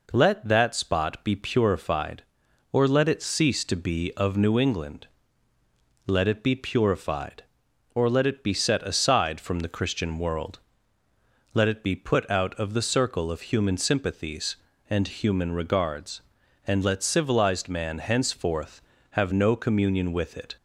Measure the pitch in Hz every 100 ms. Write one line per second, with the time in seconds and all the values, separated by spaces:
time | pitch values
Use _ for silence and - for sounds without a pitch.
0 | _ 117 170 214 107 107 120 - - 82
1 | 78 - - 101 - 127 110 87 - 80
2 | 78 82 _ _ _ _ _ 127 139 139
3 | 151 135 - - 156 - - 90 87 82
4 | 85 - 98 98 104 113 135 95 73 71
5 | - _ _ _ _ _ _ _ _ _
6 | - 92 98 104 131 127 - 120 104 90
7 | - 73 69 - _ _ _ _ _ 120
8 | 120 127 135 139 104 95 - 104 - -
9 | - 123 80 80 - 87 82 - 90 -
10 | 85 80 85 80 76 - _ _ _ _
11 | _ _ _ _ _ 110 110 107 98 92
12 | - 143 - 98 92 - 101 113 - 135
13 | 123 87 82 82 - 113 101 92 - 139
14 | 113 - 80 78 - - _ _ _ 104
15 | 95 - 107 95 87 85 85 98 82 73
16 | - - _ _ _ _ - 98 98 95
17 | - 175 143 120 101 92 - 87 82 80
18 | 92 120 131 - 90 78 71 - _ _
19 | _ - 95 98 104 117 - 104 101 95
20 | 90 85 82 - - -